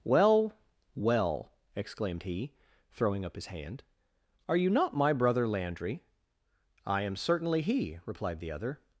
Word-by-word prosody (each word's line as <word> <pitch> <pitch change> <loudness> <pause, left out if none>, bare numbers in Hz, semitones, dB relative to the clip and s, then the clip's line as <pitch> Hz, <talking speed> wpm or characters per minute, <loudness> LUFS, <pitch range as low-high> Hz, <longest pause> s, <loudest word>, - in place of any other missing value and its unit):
Well! 215 +1 +6 0.4
well!" 105 -8 +1 0.2
exclaimed 90 -6 -5
he, 95 +10 -5 0.4
throwing 100 -4 0
up 85 - -8
his - - -8
hand:" - - -10 0.7
are 165 - +4
you 180 +1 +4
not 350 - +3
my 145 +1 +4
brother 125 -2 +3
Landry?"" 90 -5 -4 0.8
I 100 0 0
am 100 -1 -3
certainly 165 - +1
he," 195 - -1
replied 85 -2 -6
the 80 -1 -7
other. 120 - -6
115 Hz, 140 wpm, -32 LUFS, -, 0.8 s, Well